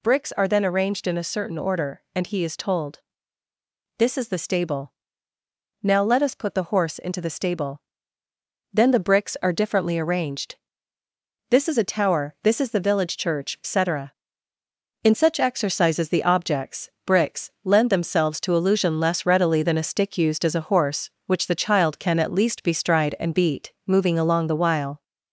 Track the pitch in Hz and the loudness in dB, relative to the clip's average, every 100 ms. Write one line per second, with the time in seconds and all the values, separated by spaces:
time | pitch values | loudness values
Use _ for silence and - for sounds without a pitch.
0 | 220 277 - - 196 208 196 180 196 202 | 0 0 -2 -2 0 2 0 0 -2 -2
1 | 185 170 170 214 202 160 190 180 143 - | -4 -4 -4 -6 -6 -6 -4 -2 -4 -8
2 | _ - 180 202 165 - - 180 147 - | _ -8 -4 -4 -4 -4 -2 -2 -2 -10
3 | _ _ _ _ _ _ _ _ _ - | _ _ _ _ _ _ _ _ _ -2
4 | 240 - 240 180 - 180 170 139 143 _ | -2 0 -4 -6 -2 -2 -2 -4 -8 _
5 | _ _ _ _ _ _ _ _ 196 196 | _ _ _ _ _ _ _ _ 0 2
6 | 202 247 285 - 202 196 175 202 165 - | 2 2 0 -2 -4 -4 0 0 0 -4
7 | - 180 165 - 180 170 139 143 _ _ | -8 -4 -6 -4 -4 -2 -6 -8 _ _
8 | _ _ _ _ _ _ _ 202 247 247 | _ _ _ _ _ _ _ 2 4 4
9 | 180 196 - - 180 175 208 196 175 170 | 4 2 2 -4 -2 0 0 0 0 -2
10 | 160 180 156 139 - - _ _ _ _ | -2 -2 -2 -6 -10 -16 _ _ _ _
11 | _ _ _ _ _ 247 277 262 202 - | _ _ _ _ _ 2 2 -2 -2 0
12 | 202 165 143 _ 208 226 262 202 190 202 | 0 0 -2 _ 0 0 -2 0 0 0
13 | 180 - 175 151 - - - 196 185 147 | -2 -4 -2 -2 -6 -10 -4 -2 0 -2
14 | 139 _ _ _ _ _ _ _ _ _ | -6 _ _ _ _ _ _ _ _ _
15 | 220 220 320 - 254 - 202 - 170 160 | 2 4 2 2 -2 -2 -4 2 2 2
16 | 160 165 - 180 - 143 135 - - _ | 0 0 2 0 0 -4 -4 -12 -16 _
17 | - 185 160 - - _ 185 202 240 185 | 0 2 2 -4 -16 _ 2 4 4 0
18 | 170 175 156 156 - 170 180 208 175 156 | 0 0 0 -2 0 2 2 2 0 0
19 | 160 170 180 180 175 160 156 160 156 - | -2 0 2 2 4 2 2 0 -2 -2
20 | 202 - 160 156 160 160 156 190 143 143 | -2 0 0 0 -2 -2 0 0 0 -4
21 | - _ - 185 - 170 - 208 160 - | -12 _ -4 -2 -2 -4 0 2 2 0
22 | 185 165 156 175 226 - - 165 - 165 | -2 0 0 0 0 0 -4 -2 0 0
23 | 147 - 165 165 175 143 - _ - 190 | 0 -2 -2 2 0 -2 -10 _ 0 2
24 | 180 165 160 170 160 156 170 156 143 147 | 2 0 2 0 0 0 0 0 -4 -8
25 | _ _ _ | _ _ _